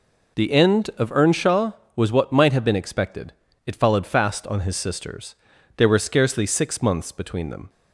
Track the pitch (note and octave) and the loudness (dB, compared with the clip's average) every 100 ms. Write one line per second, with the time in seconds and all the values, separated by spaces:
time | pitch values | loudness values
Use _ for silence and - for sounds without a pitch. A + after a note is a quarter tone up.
0 | _ _ _ - A2 C#3 F3+ G#3 G#3 - | _ _ _ -4 0 4 4 2 -2 -4
1 | A2+ C#3 D#3 E3 F#3 F#3 A3 - _ - | -2 2 2 4 2 0 -2 -8 _ -2
2 | A2 A#2+ - C3+ D3+ C3 A2+ G2+ - - | 2 2 2 4 4 4 0 -2 -2 -4
3 | F#2+ - A#1+ _ _ _ - - A#2 G#2 | -4 -6 -16 _ _ _ -12 0 2 2
4 | F2+ B2+ G#2 - - G#2 F#2 F#2 F#2+ F2 | 0 0 0 -4 -6 -4 -4 -4 -6 -8
5 | - - - _ _ _ _ - A2+ G#2 | -10 -14 -16 _ _ _ _ 0 4 4
6 | - C#3+ C3 - G#2 - D#3+ - A2+ E2+ | 2 0 0 0 -4 -2 -4 -2 -2 -2
7 | - - F#2 F#2 D#2 G1+ - _ _ | -6 -12 -8 -6 -8 -10 -16 _ _